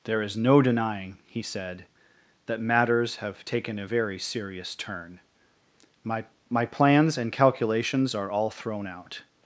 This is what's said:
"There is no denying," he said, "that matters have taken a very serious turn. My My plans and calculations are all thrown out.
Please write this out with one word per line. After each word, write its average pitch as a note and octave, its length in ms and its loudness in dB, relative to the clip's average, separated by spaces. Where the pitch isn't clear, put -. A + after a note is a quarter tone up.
"There A2 180 0
is G2+ 120 -6
no C3 280 6
denying," A2 640 -2
he A2+ 160 -8
said, F#2 420 -10
"that A2+ 120 -4
matters A#2 580 2
have G#2 280 -10
taken A2+ 340 -4
a G2+ 80 -8
very G2+ 360 -2
serious F#2+ 560 -8
turn. F2 460 -12
My A2+ 220 -4
My A#2+ 160 0
plans D3 500 4
and A#2 140 -4
calculations B2 800 2
are G2 160 -4
all G#2+ 220 0
thrown G#2+ 340 -8
out. F2+ 380 -14